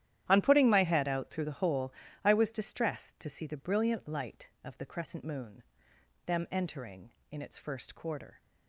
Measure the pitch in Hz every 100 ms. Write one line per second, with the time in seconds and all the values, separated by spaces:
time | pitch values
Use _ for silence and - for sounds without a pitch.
0 | _ _ - 196 226 285 254 202 170 165
1 | 135 135 - - 151 143 180 139 131 -
2 | - - 202 214 220 - 202 - 220 120
3 | - - 151 - 156 143 - 208 226 233
4 | - 151 123 - - _ 131 - 139 -
5 | - 156 156 143 113 101 - _ _ _
6 | _ _ - 170 170 185 180 147 117 95
7 | 104 _ _ 151 143 - - 131 - -
8 | 165 147 - - _ _